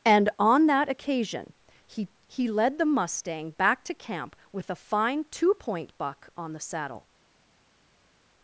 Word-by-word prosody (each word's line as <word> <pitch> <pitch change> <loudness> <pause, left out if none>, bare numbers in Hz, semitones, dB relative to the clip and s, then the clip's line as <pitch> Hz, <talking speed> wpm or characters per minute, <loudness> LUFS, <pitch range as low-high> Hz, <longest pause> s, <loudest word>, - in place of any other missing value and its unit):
And 210 -2 +8
on 240 +10 +7
that 285 0 +4
occasion 260 -5 -3 0.3
he 210 -3 -7 0.2
he 250 -3 -2
led 225 +6 +2
the 330 - +2
mustang 170 - -1
back 205 +10 +3
to 350 - -6
camp - - -9 0.2
with 195 0 -9
a 185 - -3
fine 230 - 0
two 350 +6 +3
point 200 - -7
buck 140 +1 -7
on 165 -2 -8
the 155 - -11
saddle. 150 -6 -7
215 Hz, 150 wpm, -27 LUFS, 170-270 Hz, 0.3 s, And